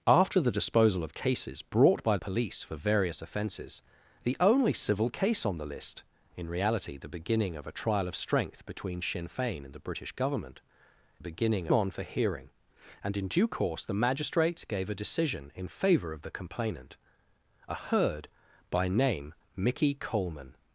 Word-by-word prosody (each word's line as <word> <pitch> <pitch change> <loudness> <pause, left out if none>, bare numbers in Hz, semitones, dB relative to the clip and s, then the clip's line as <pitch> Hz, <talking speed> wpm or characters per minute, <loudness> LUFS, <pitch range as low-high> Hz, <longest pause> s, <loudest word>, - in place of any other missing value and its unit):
After 185 +1 +7
the 125 -5 +2
disposal 110 -8 +4
of 80 - -7
cases - - 0
brought - - +5
by - - +3
police 105 +2 -1
for 80 - -8
various 90 -1 +1
offences, 105 +5 -3 0.4
the 125 +2 -1
only 225 +7 +6
civil 110 +3 +2
case 205 - +1
on 100 -5 0
the 75 -2 -6
list, 70 - -5 0.3
in 85 -2 -7
reality 95 -2 0
the 70 - -12
beginning 90 +3 -1
of 75 - -11
a - - -8
trial 100 -4 0
of 90 - -8
strength - - -1
between 90 -2 -6
Sinn 85 -1 -2
Fein 95 - -4
and 70 - -16
the 75 - -16
British - - -5
Government, 65 -1 -3 0.6
beginning 90 +1 -1
on 100 -5 +4
for 90 - -6
hearing, - - -2 0.6
and 100 0 -2
in 95 -1 -2
due 190 - +4
course 85 - -3
the - - -4
magistrates 150 +8 +2
gave 100 -1 -3
a 105 - -3
decision 105 - 0
in 90 0 -7
favour 170 - +2
of 75 -1 -11
the - - -9
complainant, 90 - -6 0.7
a - - -4
herd 75 0 0 0.4
by 90 +1 +1
name 95 - +1 0.2
Mickey 130 +8 +1
Coleman. 85 - -4
100 Hz, 170 wpm, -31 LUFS, 85-120 Hz, 0.7 s, After